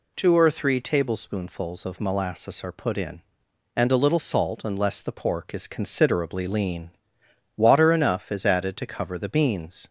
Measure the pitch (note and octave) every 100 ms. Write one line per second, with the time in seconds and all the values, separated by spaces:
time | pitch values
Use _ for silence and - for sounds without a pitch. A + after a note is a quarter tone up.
0 | _ - F#3 E3+ D#3+ - C#3 B2+ - D3
1 | B2 A2 - G2 F2+ - F2 F2 - F2
2 | G2 G2 F#2 F2 - - F#2 - A#2+ G#2
3 | E2+ D#2+ _ _ _ _ _ - B2 B2+
4 | C#3+ E3 - A2 E2+ G#2+ A2 G2 G2+ -
5 | - - A2 E2+ - F#2+ - - G2+ -
6 | D3+ F#2 E2 F#2 F#2 G#2+ F#2+ F2 E2 _
7 | _ _ _ _ _ - A2 C#3 D#3+ E3
8 | C3 F#2 - G2+ G#2+ F#2 F#2+ F#2+ - -
9 | F2+ F2+ G2 D3+ C#3+ F#2+ D#2+ - -